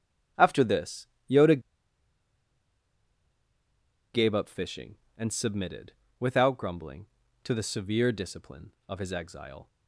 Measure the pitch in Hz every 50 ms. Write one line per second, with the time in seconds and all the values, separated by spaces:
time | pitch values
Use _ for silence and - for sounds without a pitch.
0 | _ _ _ _ _ _ _ - 160 - - - 127 101 101 85 82 - - -
1 | - _ _ _ _ _ 131 139 151 160 156 131 - _ _ _ _ _ _ _
2 | _ _ _ _ _ _ _ _ _ _ _ _ _ _ _ _ _ _ _ _
3 | _ _ _ _ _ _ _ _ _ _ _ _ _ _ _ _ _ _ _ _
4 | _ _ - 117 113 110 104 104 - - - - 90 - - - 58 - 104 _
5 | _ _ _ - 113 113 - - - 113 101 101 92 76 67 53 - - _ _
6 | _ _ _ _ 123 127 - 127 127 139 131 - - 95 87 85 80 76 69 73
7 | 101 _ _ _ _ _ _ _ _ - 127 113 104 - - 110 95 98 107 113
8 | 120 123 113 98 92 - - 85 - - 65 76 87 107 _ _ _ - 98 92
9 | 98 90 92 87 82 - - 71 71 69 67 78 - _ _ _ _